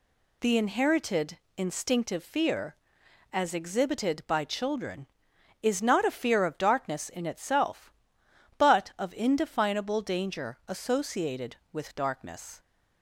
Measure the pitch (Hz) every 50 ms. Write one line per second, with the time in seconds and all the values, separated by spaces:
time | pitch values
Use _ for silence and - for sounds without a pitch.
0 | _ _ _ _ _ _ _ _ - 240 233 226 220 196 196 220 262 294 320 320
1 | - - 214 160 - - 170 _ _ _ _ - 190 180 - - - - 254 240
2 | 226 - 196 165 - - - 302 320 302 160 98 - 151 - _ _ _ _ _
3 | _ _ _ _ _ _ - 185 185 170 180 170 165 175 185 233 277 269 302 -
4 | 214 180 151 151 - - 165 156 147 - - - 247 269 294 262 180 113 92 -
5 | 139 _ _ _ _ _ _ _ _ _ _ _ - 220 208 180 214 240 269 359
6 | 440 392 - - - 240 233 208 190 165 151 _ 190 202 233 262 - - 151 151
7 | - - - 180 170 160 - - - - 269 285 262 - - - - - _ _
8 | _ _ _ _ _ _ _ _ _ _ _ _ 294 285 240 196 - - - -
9 | 196 180 - - 220 254 277 277 320 - - 240 214 202 202 208 202 208 208 220
10 | 214 - 185 180 190 196 - 170 139 113 120 _ _ - 190 - - - 247 277
11 | 285 - - 208 165 147 127 127 123 117 - _ _ _ - 156 147 - - -
12 | 139 135 131 _ - 87 82 - - - - - _ _ _ _ _ _ _ _